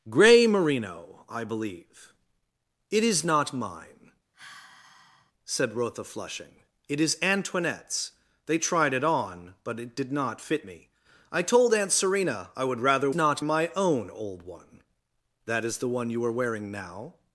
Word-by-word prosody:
"Grey 235 Hz, -, +9 dB
merino, 135 Hz, -, -1 dB
I 115 Hz, 0 st, -7 dB
believe." 110 Hz, -5 st, -10 dB, 0.8 s
"It 215 Hz, +2 st, +2 dB
is 215 Hz, -9 st, +3 dB
not 150 Hz, -3 st, +1 dB
mine," 100 Hz, -11 st, -11 dB, 1.3 s
said 110 Hz, -, -2 dB
Rotha 120 Hz, -3 st, -5 dB
flushing. -, -, -11 dB, 0.3 s
"It 145 Hz, +1 st, -4 dB
is 155 Hz, -1 st, +2 dB
Antoinette's. 185 Hz, -3 st, -1 dB, 0.3 s
They 155 Hz, +2 st, +1 dB
tried 160 Hz, -4 st, +2 dB
it 130 Hz, -, -1 dB
on, 95 Hz, -, -2 dB
but 115 Hz, -1 st, -8 dB
it 120 Hz, 0 st, -13 dB
did 135 Hz, -1 st, -6 dB
not 145 Hz, -1 st, -4 dB
fit 155 Hz, -9 st, -4 dB
me. 90 Hz, -4 st, -19 dB, 0.4 s
I 170 Hz, -, +1 dB
told 240 Hz, +4 st, +4 dB
aunt 200 Hz, -3 st, +1 dB
Serena 190 Hz, -6 st, +1 dB
I 130 Hz, -, -4 dB
would 130 Hz, -2 st, -2 dB
rather 135 Hz, +1 st, +3 dB
not 150 Hz, -2 st, +1 dB
my 160 Hz, +2 st, 0 dB
own 160 Hz, -, 0 dB
old 95 Hz, -5 st, -11 dB
one." -, -, -20 dB, 0.6 s
"That 115 Hz, 0 st, -2 dB
is 115 Hz, -1 st, -3 dB
the 130 Hz, -, -4 dB
one 120 Hz, -1 st, -3 dB
you 120 Hz, +1 st, -4 dB
are 120 Hz, -, -1 dB
wearing 115 Hz, -4 st, -4 dB
now?" 95 Hz, -4 st, -13 dB
135 Hz, 150 wpm, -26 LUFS, 115-165 Hz, 1.3 s, Grey